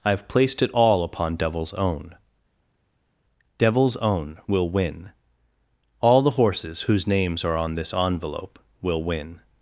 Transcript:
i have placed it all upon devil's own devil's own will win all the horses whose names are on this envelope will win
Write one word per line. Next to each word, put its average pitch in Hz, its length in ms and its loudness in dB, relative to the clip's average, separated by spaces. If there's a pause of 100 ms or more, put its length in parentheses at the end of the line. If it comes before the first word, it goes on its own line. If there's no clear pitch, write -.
i 104 60 2
have 101 180 -2
placed 131 360 2
it 123 80 -2
all 113 320 4
upon 82 320 -2
devil's 80 400 -4
own 85 400 -4 (1400)
devil's 120 380 2
own 85 500 -2
will 92 240 0
win 87 400 -2 (880)
all 123 220 6
the 143 100 2
horses 98 500 0
whose 101 260 2
names 92 360 0
are 82 120 0
on 80 180 -2
this 82 180 -6
envelope 87 680 -4 (200)
will 82 220 -2
win 82 380 -6 (220)